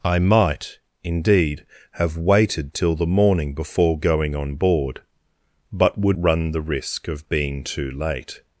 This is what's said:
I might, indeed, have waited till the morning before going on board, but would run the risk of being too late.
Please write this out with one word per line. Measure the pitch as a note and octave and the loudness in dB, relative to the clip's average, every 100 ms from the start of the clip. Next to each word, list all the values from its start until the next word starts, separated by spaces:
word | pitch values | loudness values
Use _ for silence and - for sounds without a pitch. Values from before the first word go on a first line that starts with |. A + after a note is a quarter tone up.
I | F2 F2 | 0 2
might, | F2+ A2 F2+ C#2+ - - _ _ | 4 4 4 -2 -10 -18 _ _
indeed, | F2 E2+ E2+ G2+ D#2 D2 _ - _ | -6 -2 4 4 2 -4 _ -20 _
have | - E2+ D#2+ | -4 -4 0
waited | E2 G2+ G#2+ - C#2+ | 2 4 4 -2 -8
till | - F2 | -2 0
the | D#2+ | 0
morning | E2+ F#2+ G#2 F2+ C#2+ | 0 4 4 2 -2
before | C#2+ D#2 - E2+ D#2 | -6 -6 0 2 2
going | E2+ D#2 D2+ | 0 0 0
on | D2 C#2+ | -4 -6
board, | C#2+ F#2 E2 C2+ B1+ _ _ _ _ _ _ _ | -2 0 2 -2 -8 _ _ _ _ _ _ _
but | F#2 F#2 - | 0 0 2
would | G2 | 0
run | E2+ F2 D#2+ E2 | 2 2 2 0
the | D#2+ | -4
risk | D#2 C#2+ - - - | -4 -6 -6 -10 -8
of | D2 - | -10 -4
being | D#2+ C#2+ C#2 | -2 -2 -6
too | C2 - C#2 | -8 -6 -6
late. | C2+ D#2 C2 - - _ _ | -4 -6 -6 -10 -20 _ _